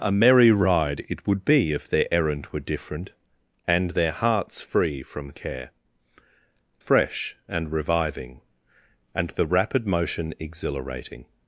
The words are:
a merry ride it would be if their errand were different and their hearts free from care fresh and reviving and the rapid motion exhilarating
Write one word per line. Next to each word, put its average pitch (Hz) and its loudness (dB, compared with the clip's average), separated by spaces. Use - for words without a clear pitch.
a 104 0
merry 120 6
ride 90 2
it - -6
would 98 0
be 110 2
if 71 -4
their 78 0
errand 78 0
were 78 -6
different 76 -6
and 87 0
their 85 0
hearts 113 -2
free 76 -2
from 71 -10
care 67 -8
fresh - 0
and 82 -4
reviving 78 -2
and 87 -2
the - -2
rapid 95 0
motion 85 -2
exhilarating 65 -8